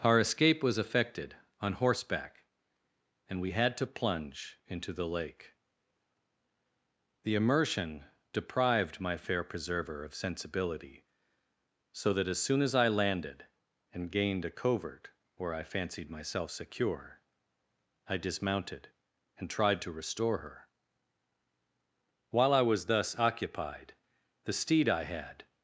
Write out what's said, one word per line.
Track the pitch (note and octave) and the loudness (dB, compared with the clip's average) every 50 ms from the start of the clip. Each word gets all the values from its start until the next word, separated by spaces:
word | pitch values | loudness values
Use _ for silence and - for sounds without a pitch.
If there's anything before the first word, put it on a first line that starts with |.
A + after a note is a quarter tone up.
| - | 6
Our | A#2 A2+ A2+ | 6 6 6
escape | A2 - - - D#3 D#3+ D3+ D#3 - | 6 4 2 4 6 6 6 6 2
was | B2+ G#2+ A2 | 2 2 2
effected | G2+ - - A#2+ A2+ - - - - - - - _ _ _ _ | -2 2 2 2 2 2 -4 -10 -10 -10 -12 -20 _ _ _ _
on | G#2 G2+ F#2+ | -4 -4 0
horseback, | - B2+ B2+ B2 - - - F#2+ D2+ - - _ - _ _ _ _ _ _ _ _ _ _ _ _ _ _ _ _ _ - | 2 4 4 4 2 0 -4 -4 -4 -4 -8 _ -20 _ _ _ _ _ _ _ _ _ _ _ _ _ _ _ _ _ -6
and | F#2+ F#2 | -4 -2
we | F2+ F#2 | -2 -2
had | F2+ A2 A#2+ B2+ A#2+ | 0 2 0 0 0
to | - C3+ | -2 -6
plunge | A2+ - - B2 G#2+ F2+ D#2+ D#2 C#2+ C#2 - - - - _ _ | -6 -2 -2 0 0 0 0 -4 -8 -10 -12 -14 -14 -16 _ _
into | _ F#2 E2+ E2+ - E2+ | _ -6 -6 -6 -6 -4
the | E2+ F2 | -4 -4
lake. | E2 E2+ E2+ E2 D2 - _ - - _ _ _ _ _ _ _ _ _ _ _ _ _ _ _ _ _ _ _ _ _ _ _ _ _ _ _ _ _ _ _ _ _ _ | -2 -2 -4 -4 -6 -10 _ -20 -20 _ _ _ _ _ _ _ _ _ _ _ _ _ _ _ _ _ _ _ _ _ _ _ _ _ _ _ _ _ _ _ _ _ _
The | _ A2 G#2+ | _ 0 2
immersion | G#2 G#2+ A#2 C#3 D#3 D#3 - - G#2+ F2 D#2+ D#2 D2+ C#2+ - _ _ _ _ - | 4 4 4 4 4 2 2 0 -4 -4 -4 -8 -12 -14 -20 _ _ _ _ -6
deprived | G#2+ - - - C3 B2+ B2+ A#2+ A2 F#2+ E2 - - | -6 -6 -2 0 2 4 6 6 4 2 0 -2 -6
my | F#2+ F2+ F2 | -4 -4 -4
fair | E2 - - F#2 F2 E2 | -4 -2 -2 -2 -2 -2
preserver | - - F2 D2+ F2 F2 E2+ D#2+ D#2 D2+ D2 D2 | -4 -6 -8 -4 -2 -2 -2 -2 -4 -6 -8 -10
of | D2+ - | -10 -8
sensibility, | - - F2+ E2+ - - - - G2 F#2 F2 D#2+ D2+ - - - - _ _ _ _ _ _ _ _ _ _ _ _ _ _ _ _ _ _ | -6 -6 -6 -6 -6 -10 -6 -2 -2 -2 0 -2 -6 -8 -14 -18 -20 _ _ _ _ _ _ _ _ _ _ _ _ _ _ _ _ _ _
so | _ - - G#2+ G2 | _ 0 0 2 2
that | F#2+ F#2 | 2 2
as | F2+ F2+ - | 0 -2 -2
soon | - - C3+ C#3 C#3+ | 0 0 2 2 2
as | C3 A2 | 2 4
I | B2+ A#2+ | 4 4
landed, | A#2 G#2+ G#2 G2+ G2+ F#2+ F2+ D2+ C#2+ C#2 - - _ _ _ _ _ _ _ _ _ - | 4 4 4 2 2 2 0 -4 -6 -12 -14 -20 _ _ _ _ _ _ _ _ _ -8
and | F2+ F2 D#2+ | -8 -8 -2
gained | - G2+ G2+ G2+ G2 F#2 E2 | 0 0 2 2 0 -2 -4
a | E2 | -6
covert | - - - B2+ B2 G2+ E2 D2 C#2 - - - _ _ _ _ _ | -8 -2 0 0 0 0 -2 -8 -12 -12 -20 -20 _ _ _ _ _
where | - F#2 E2+ D#2+ | -8 -6 -4 -4
I | D#2+ | -6
fancied | - - - G2 F2+ E2+ - - E2 D2 | -8 -4 -4 -4 -4 -4 -6 -10 -10 -10
myself | D#2+ D#2 D#2 - - F#2+ E2+ D#2+ | -10 -10 -10 -6 -4 -4 -4 -4
secure, | - - E2+ - - - B2 G#2+ E2+ D2 - - - _ _ _ _ _ _ _ _ _ _ _ _ _ _ _ _ _ _ | -8 -12 -12 -12 -4 -2 0 0 0 -4 -8 -18 -20 _ _ _ _ _ _ _ _ _ _ _ _ _ _ _ _ _ _
I | - G2 | -4 -4
dismounted, | F2+ F#2 F#2 E2 - G2+ G2 G2 G2 F2+ - - C2+ - - _ _ _ _ _ _ _ _ _ | -2 -2 -4 -4 -2 0 0 0 0 -2 -4 -12 -12 -14 -20 _ _ _ _ _ _ _ _ _
and | - F#2+ E2+ | -12 -10 -6
tried | - - G#2+ G#2 G2+ F2 | -2 2 2 2 2 2
to | - F#2 | -2 -8
restore | D#2 D#2 D#2+ - - - A2+ A2+ G#2+ | -8 -8 -8 -8 -4 -2 0 0 0
her. | F#2+ - D2 - - - _ _ _ _ _ _ _ _ _ _ _ _ _ _ _ _ _ _ _ _ _ _ _ _ _ _ _ _ _ _ _ _ _ | -2 -6 -12 -16 -18 -20 _ _ _ _ _ _ _ _ _ _ _ _ _ _ _ _ _ _ _ _ _ _ _ _ _ _ _ _ _ _ _ _ _
While | - A#2 B2+ C#3 C#3 | 2 4 4 6 6
I | C3+ | 6
was | B2+ A#2 A2 F#2+ - | 6 6 4 2 2
thus | - A2+ G#2+ G2 - - - | 2 2 2 2 0 0 2
occupied, | A#2 A#2 A2 - - - - - D#2+ C#2+ C#2 - - - - _ _ _ _ _ _ _ _ _ _ | 2 2 2 0 -6 -6 -4 -6 -6 -6 -6 -12 -16 -20 -20 _ _ _ _ _ _ _ _ _ _
the | - G2+ | -6 -4
steed | - - - D#3+ D#3+ D3 | -4 0 2 2 4 4
I | A#2 F#2 E2 D#2+ | 2 2 0 -2
had | D2 F2 D#2+ D2+ - - - - _ _ _ | -4 -6 -8 -8 -10 -16 -18 -20 _ _ _